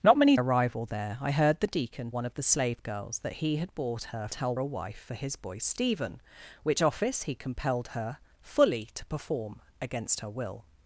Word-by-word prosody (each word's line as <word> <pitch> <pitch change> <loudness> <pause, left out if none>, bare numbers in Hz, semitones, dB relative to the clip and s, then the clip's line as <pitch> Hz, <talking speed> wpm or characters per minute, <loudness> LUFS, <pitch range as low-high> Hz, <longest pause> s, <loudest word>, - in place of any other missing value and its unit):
Not - - +11
many 285 -1 +9
arrival 125 - +3
there, 105 -1 -5
I 140 0 0
heard 150 +2 +5
the 210 - +4
Deacon 120 - -4
one 120 0 -4
of 125 0 -6
the 145 - -5
slave 125 -4 +4
girls, 105 +2 -5
that - - -5
he 155 -1 0
had 175 +4 -5
bought 120 -2 -3
her 110 -2 -7
tell 125 +2 -2
a 130 - 0
wife 130 -6 -7
for - - -8
his 135 +2 -5
boy 95 +3 -10
Stephen, 240 - 0 0.4
which - - +3
office 245 +6 +2
he 145 - -3
compelled 125 -1 -3
her 115 +1 -5 0.3
fully 120 - +4
to - - -8
perform 115 -8 -5 0.2
against 120 -3 -1
her 110 - -8
will. 120 0 -7
125 Hz, 200 wpm, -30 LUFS, 115-145 Hz, 0.4 s, Not